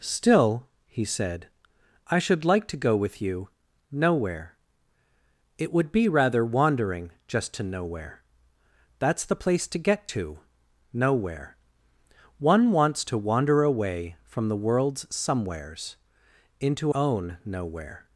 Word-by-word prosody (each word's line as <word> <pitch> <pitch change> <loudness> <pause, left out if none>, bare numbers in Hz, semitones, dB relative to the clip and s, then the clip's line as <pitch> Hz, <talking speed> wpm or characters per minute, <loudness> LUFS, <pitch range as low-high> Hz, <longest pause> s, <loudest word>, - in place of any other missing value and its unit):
"Still," 130 - +4 0.2
he 110 - -5
said, 95 -4 -4 0.6
"I 170 - +2
should 180 -2 +2
like 200 +5 +4
to 155 -7 -6
go 115 -3 +5
with 100 +1 -3
you, 95 -1 -5 0.4
nowhere. 135 - 0 1.0
It 160 - -4
would 170 -2 +1
be 225 0 +4
rather 130 - +4
wandering 115 - +1 0.2
just - - -3
to - - -6
nowhere. 85 -5 -9 0.7
That's - - 0
the - - 0
place 180 -2 0
to - - -4
get 205 +4 0
to, 80 - -6 0.5
nowhere. 120 - -1 0.8
One 205 +11 +6
wants 150 -4 +3
to 120 - -3
wander 125 +8 +3
away 95 - -1
from 115 -3 -4
the 105 -1 -1
world's 125 +6 0
somewheres, 80 - -4 0.6
into 145 +2 0
own 110 -12 -1
nowhere." 85 -6 -10
120 Hz, 125 wpm, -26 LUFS, 90-150 Hz, 1.0 s, One